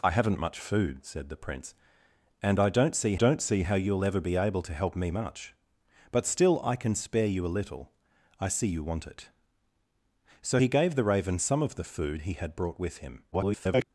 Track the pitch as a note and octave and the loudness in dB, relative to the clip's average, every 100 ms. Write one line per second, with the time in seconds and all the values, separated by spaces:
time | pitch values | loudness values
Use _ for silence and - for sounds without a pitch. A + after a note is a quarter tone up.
0 | F#2 F#2 A2 G2 D#2+ - - G#2 F2 C2 | 2 2 2 0 -2 -6 -2 0 0 -4
1 | - - C#2 D#2 - C2 - - _ _ | -12 -12 -10 -10 -8 -10 -12 -20 _ _
2 | _ _ _ _ G2+ G2 G2+ A#2+ D3 - | _ _ _ _ 0 2 4 4 2 2
3 | A2 F#2+ A#2 D3+ - G2+ F2 G2 F#2+ F#2+ | 0 4 4 4 0 0 2 0 0 0
4 | G2 F#2+ E2+ F2+ G2+ F#2+ E2+ D#2 F#2+ F#2 | 0 0 0 0 0 -2 -4 -4 -2 -2
5 | F2+ F2+ A2+ - - _ _ _ _ _ | -2 -4 -6 -10 -18 _ _ _ _ _
6 | _ - - - F#3 F3 A#2+ B2 A2+ G2+ | _ -2 -2 4 4 4 0 -2 0 -2
7 | - A2+ G#2+ F#2 F2 F2 - C#2 C#2 _ | 0 2 2 0 0 -2 -4 -10 -14 _
8 | _ _ _ _ F#2+ - A2+ E2 D#2 E2 | _ _ _ _ -4 0 0 -2 -2 -4
9 | - - - _ _ _ _ _ _ _ | -6 -18 -20 _ _ _ _ _ _ _
10 | _ _ _ _ - B2+ B2+ C#3 F3 C3+ | _ _ _ _ 0 4 4 4 2 2
11 | G#2 G2+ F#2 F2+ - C#3+ D3 - E2+ - | 4 2 2 -2 0 0 0 -4 -10 -4
12 | D2+ D#2 D#2+ - E2 D#2 F2 - F2 - | -4 -4 -6 -6 -8 -4 -6 -4 -6 -6
13 | C2+ - _ F#2 G2 G2+ F#2+ B2+ - | -16 -16 _ -2 0 0 2 2 2